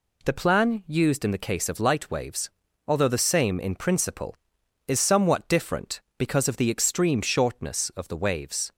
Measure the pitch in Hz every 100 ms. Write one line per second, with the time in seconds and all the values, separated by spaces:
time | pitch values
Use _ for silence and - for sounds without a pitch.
0 | _ _ - - 175 190 233 220 175 156
1 | 160 135 113 98 - 87 - 87 113 151
2 | - 78 67 - - _ _ _ - 147
3 | 135 120 - 175 113 92 95 92 - 180
4 | - - - - _ _ _ _ - 139
5 | - 196 185 147 - 170 - 71 - -
6 | _ _ 127 139 131 120 117 110 - -
7 | 175 127 - - 123 - 73 - - -
8 | 87 80 98 82 69 - -